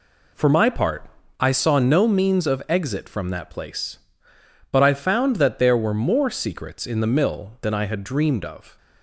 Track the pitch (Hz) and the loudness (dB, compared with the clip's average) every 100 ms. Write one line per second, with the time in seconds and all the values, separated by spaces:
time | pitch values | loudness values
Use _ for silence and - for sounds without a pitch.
0 | _ _ _ - 147 156 233 - 90 76 | _ _ _ 0 2 4 2 2 -2 -4
1 | - - _ _ 131 131 160 143 123 156 | -14 -20 _ _ 0 2 2 2 4 4
2 | 226 196 190 190 156 135 - 180 147 101 | 4 2 2 2 0 -2 0 -2 -2 -6
3 | - 107 90 90 80 - 78 - - - | -6 -6 -4 -6 -8 -10 -10 -10 -12 -14
4 | _ _ _ _ _ _ _ 135 139 139 | _ _ _ _ _ _ _ 2 4 2
5 | - 214 269 202 139 - 123 120 110 104 | -2 0 0 2 0 2 2 2 0 0
6 | 127 254 269 - 110 80 82 - - 110 | 0 0 0 -4 -8 -8 -12 -12 -6 -2
7 | 110 135 123 76 98 113 107 104 104 104 | 0 2 0 -2 -12 -6 -4 -2 -4 -6
8 | 95 135 156 120 80 78 - _ _ _ | -4 -2 0 -2 -6 -14 -20 _ _ _